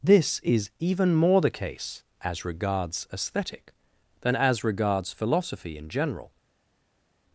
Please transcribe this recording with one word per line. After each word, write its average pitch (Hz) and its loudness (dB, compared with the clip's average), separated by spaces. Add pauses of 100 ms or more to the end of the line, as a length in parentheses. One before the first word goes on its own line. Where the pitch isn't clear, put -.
This 180 6
is 110 2
even 180 2
more 175 6
the 135 2
case - -10 (220)
as 90 -4
regards 90 -4
Aesthetic - -8 (480)
than 123 0
as 127 2
regards 101 0
philosophy 113 -4
in 76 -12
general. 113 -6 (1040)